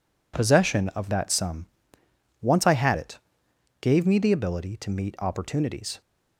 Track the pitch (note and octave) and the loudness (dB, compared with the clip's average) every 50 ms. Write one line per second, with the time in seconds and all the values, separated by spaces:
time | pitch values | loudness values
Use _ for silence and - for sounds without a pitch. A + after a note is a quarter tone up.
0 | _ _ _ _ _ _ - - A#2 A2 C#3 E3+ F#3+ - - G#2+ F#2+ F#2+ - G#2 | _ _ _ _ _ _ -2 -2 2 6 6 4 4 4 0 0 -2 -2 -4 -6
1 | G2+ G2 G2+ F#2+ - - - - G2 F2+ E2 D#2+ F2 _ _ _ _ _ - _ | -4 -2 -2 -4 -2 -2 -2 -4 -2 -4 -6 -8 -12 _ _ _ _ _ -20 _
2 | _ _ _ _ _ _ _ _ - A2+ D3+ F3+ - F3+ D#3+ A#2+ C3+ C#3 A2 F#2+ | _ _ _ _ _ _ _ _ 0 2 2 4 4 4 2 4 2 0 0 0
3 | - - - - _ _ _ _ _ _ _ _ _ _ _ _ - A#2+ C3+ E3+ | -4 -10 -18 -20 _ _ _ _ _ _ _ _ _ _ _ _ 0 2 2 2
4 | E3+ F#3+ G3 G#3 G3 G#3+ G3+ D3 G#2 F2+ F2 F2 E2 F#2 G#2+ - - G#2 G2 F#2+ | 4 2 2 2 2 2 0 0 0 -4 -4 -4 -6 -8 -10 -8 -6 -6 -4 -4
5 | G2 G2+ - - G2 F#2 - - F#2 - - D3 D3+ B2 - - - - - - | -4 -6 -6 -4 -4 -4 -4 -4 -6 -4 -2 -2 -2 -2 -4 -8 -10 -12 -14 -14
6 | _ _ _ _ _ _ _ | _ _ _ _ _ _ _